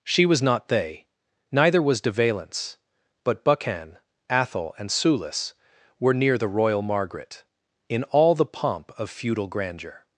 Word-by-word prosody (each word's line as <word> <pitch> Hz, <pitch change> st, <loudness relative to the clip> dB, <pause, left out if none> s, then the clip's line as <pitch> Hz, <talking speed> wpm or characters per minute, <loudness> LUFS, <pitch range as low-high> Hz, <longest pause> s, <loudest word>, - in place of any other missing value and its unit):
She 175 Hz, -, +4 dB
was 165 Hz, -6 st, +4 dB
not 125 Hz, -4 st, +1 dB
they; 80 Hz, -, -2 dB, 0.5 s
neither 165 Hz, +6 st, +5 dB
was 140 Hz, -7 st, +1 dB
De 125 Hz, -, -1 dB
Valence; 115 Hz, -3 st, -2 dB, 0.5 s
but -, -, -2 dB
Buchan, 110 Hz, -, 0 dB, 0.3 s
Athol, 125 Hz, -10 st, -1 dB
and 105 Hz, -1 st, -10 dB
Soulis, 155 Hz, +3 st, 0 dB, 0.5 s
were 130 Hz, +1 st, +4 dB
near 130 Hz, 0 st, +3 dB
the 115 Hz, -1 st, -2 dB
royal 105 Hz, 0 st, +1 dB
Margaret; 100 Hz, -3 st, -5 dB, 0.5 s
in 115 Hz, +2 st, -2 dB
all 155 Hz, +5 st, +5 dB
the 155 Hz, -1 st, +2 dB
pomp -, -, -5 dB
of -, -, -7 dB
feudal 115 Hz, -4 st, -4 dB
grandeur. 90 Hz, -4 st, -8 dB
120 Hz, 145 wpm, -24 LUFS, 100-140 Hz, 0.5 s, neither